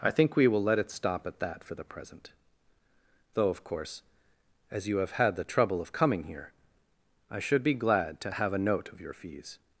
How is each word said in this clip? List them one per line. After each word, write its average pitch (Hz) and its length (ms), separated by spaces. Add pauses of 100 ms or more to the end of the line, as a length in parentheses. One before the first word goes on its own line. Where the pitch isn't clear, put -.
I 110 100
think 156 240
we 135 120
will 107 160
let 107 160
it 101 120
stop 90 360
at 82 120
that 85 240
for - 120
the - 80
present; - 500 (1000)
though, 107 140
of 87 140
course, - 380 (680)
as 104 180
you 104 100
have 95 140
had 110 240
the 90 80
trouble 98 360
of 82 120
coming 117 320
here, 78 300 (760)
I 107 100
should 135 240
be 147 100
glad 104 480
to 101 100
have 101 220
a 98 40
note 98 340
of - 80
your 78 140
fees." - 460 (220)